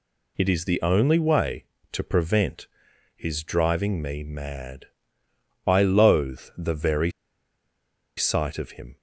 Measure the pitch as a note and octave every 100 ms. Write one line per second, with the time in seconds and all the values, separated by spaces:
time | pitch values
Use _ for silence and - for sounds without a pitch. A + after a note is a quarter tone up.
0 | _ _ _ - F#2+ E2+ F2+ F2 F2 F#2+
1 | C3+ E3 D#3 D3 C#2+ B1 _ _ _ -
2 | - F#2 E2 G#2+ E2 - - _ _ _
3 | _ _ E2 D2+ - E2+ E2 E2+ G2+ F#2
4 | D2 D2 D2 D2 C#2+ C#2 C2 C2 - _
5 | _ _ _ _ _ _ - F#2+ G2 G2
6 | A2 E2+ C2+ C2 - - E2+ D#2 D#2+ D2+
7 | E2+ - _ _ _ _ _ _ _ _
8 | _ - - F2 D2+ - C#2 - B1 C2